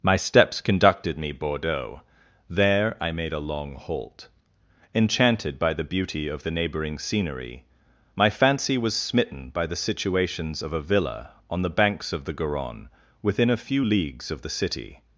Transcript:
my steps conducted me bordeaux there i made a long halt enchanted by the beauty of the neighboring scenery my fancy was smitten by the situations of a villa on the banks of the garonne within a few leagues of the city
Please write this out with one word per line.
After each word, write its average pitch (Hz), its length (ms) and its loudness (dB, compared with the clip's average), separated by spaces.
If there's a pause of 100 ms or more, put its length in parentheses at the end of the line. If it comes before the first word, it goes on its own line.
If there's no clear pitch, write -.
my 95 120 6
steps - 460 4
conducted 90 580 4
me 76 120 -6
bordeaux 71 680 -4 (480)
there 101 500 2
i 82 120 -2
made 80 220 -4
a 78 60 -4
long 73 360 -6
halt - 540 -10 (680)
enchanted 113 640 2
by 80 160 2
the 78 80 -4
beauty 85 440 -4
of 76 140 -6
the - 80 -4
neighboring 78 480 -4
scenery 65 680 -6 (500)
my 104 160 4
fancy 135 480 2
was 113 160 0
smitten 69 540 -2
by 85 180 -2
the 85 80 -4
situations 90 880 -2
of 78 100 -6
a 80 80 -2
villa 73 500 0 (200)
on 87 100 -2
the 90 80 0
banks 101 440 0
of 73 120 -6
the 80 80 -6
garonne 67 560 -4 (320)
within 117 300 2
a 117 60 2
few 139 280 -2
leagues 90 480 0
of 71 120 -6
the - 60 -8
city - 520 -6 (160)